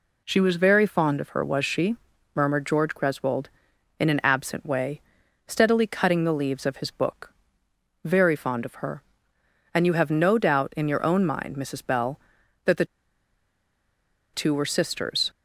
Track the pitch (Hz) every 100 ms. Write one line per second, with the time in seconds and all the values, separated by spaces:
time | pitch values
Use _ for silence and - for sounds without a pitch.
0 | _ _ - 196 185 175 190 208 208 -
1 | 156 143 - - 143 139 139 - 180 233
2 | _ _ _ 147 143 147 139 151 156 -
3 | 143 135 135 131 139 _ _ _ _ _
4 | 156 147 135 135 - 143 156 131 131 151
5 | _ _ _ _ - - 220 226 220 -
6 | 185 170 165 151 139 135 139 - - -
7 | 131 _ - _ _ _ _ _ _ _
8 | 160 185 180 147 135 120 131 - 143 147
9 | _ _ _ _ _ _ _ 170 175 165
10 | 151 156 175 226 185 139 135 - 151 143
11 | 160 190 175 - - 139 135 139 - 127
12 | 120 151 _ _ _ _ - 165 165 _
13 | _ _ _ _ _ _ _ _ _ _
14 | _ _ _ - 160 143 147 - 165 -
15 | - - - _